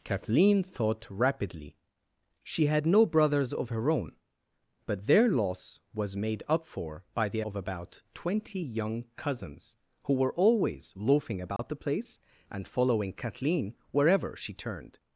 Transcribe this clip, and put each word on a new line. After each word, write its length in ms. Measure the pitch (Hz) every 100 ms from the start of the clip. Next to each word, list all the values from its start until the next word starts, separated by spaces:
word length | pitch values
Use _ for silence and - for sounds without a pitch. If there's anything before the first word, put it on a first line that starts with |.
Kathleen 600 | - 98 - 123 202 202
thought 440 | - - 110 110 -
rapidly. 640 | 98 127 135 95 82 73 _ _ _ _ _ _ _
She 220 | - -
had 200 | 147 151
no 200 | 156 202
brothers 480 | 214 160 151 143 127
of 160 | - 123
her 220 | 113 123
own, 240 | 147 82 - _ _ _ _ _ _
but 200 | - 101
their 240 | 104 175 247
loss 500 | 139 98 92 - - _
was 240 | 104 104 98
made 260 | 110 107 -
up 180 | 160
for 400 | - - 82 78 _
by 160 | - 107
the 120 | 110
of 100 | 107
about 460 | 98 95 90 87 - _
twenty 460 | - 175 208 - 190
young 460 | 147 110 107 117 120 -
cousins 580 | 147 127 85 71 - - _ _
who 100 | -
were 180 | 135 151
always 580 | 160 202 233 143 69 -
loafing 460 | 92 107 147 - 95
about 280 | 90 101 -
the 80 | 151
place 420 | 147 165 233 - _ _ _
and 180 | 98 101
following 460 | - 127 113 98
Kathleen 640 | - 117 - 135 175 104 - _
wherever 460 | 143 147 190 104 -
she 160 | -
turned. 460 | 98 117 90 58 - _